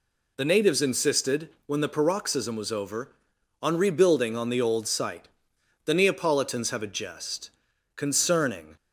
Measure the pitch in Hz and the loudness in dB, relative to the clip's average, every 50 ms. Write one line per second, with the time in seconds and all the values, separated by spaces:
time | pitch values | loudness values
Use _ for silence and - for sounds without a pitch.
0 | _ _ _ _ _ _ _ - 135 151 185 214 214 196 147 123 143 135 117 - | _ _ _ _ _ _ _ -4 0 2 4 6 6 4 4 4 0 0 0 2
1 | - 147 117 - - 131 135 151 160 - _ _ _ - 143 147 147 139 - 151 | 2 2 2 2 0 0 -2 -2 -4 -10 _ _ _ -4 -2 -2 -2 -2 0 0
2 | 151 165 185 208 - - - 139 104 113 117 110 104 104 113 104 101 95 104 113 | 0 2 0 0 -4 -4 -4 -4 -4 -4 -6 -6 -6 -4 -4 -4 -6 -6 -8 -10
3 | 139 - _ _ _ _ _ _ _ _ _ _ - 151 165 165 196 202 160 139 | -10 -10 _ _ _ _ _ _ _ _ _ _ -4 -2 0 2 2 0 4 6
4 | 185 180 165 131 123 113 113 117 117 117 123 123 123 113 113 113 107 - - - | 6 6 6 4 2 -2 -2 -4 -2 0 0 2 2 2 0 0 -2 -4 -4 -4
5 | 131 104 87 85 - _ _ _ _ _ _ _ _ _ _ _ _ - 151 175 | -4 -6 -6 -12 -18 _ _ _ _ _ _ _ _ _ _ _ _ 0 2 4
6 | 196 190 - 190 - 165 147 139 131 - - 123 113 - 131 113 107 98 - - | 4 2 2 0 0 2 2 2 0 -2 -4 -4 -4 -4 -4 -6 -8 -8 -8 -8
7 | 107 90 82 82 - - - - - - _ _ _ _ _ _ _ _ _ - | -10 -10 -12 -12 -10 -10 -10 -10 -12 -18 _ _ _ _ _ _ _ _ _ -6
8 | 143 143 139 - - - 175 165 151 127 104 87 78 78 78 _ _ _ | -4 -2 0 0 2 2 2 2 2 0 -4 -6 -12 -18 -20 _ _ _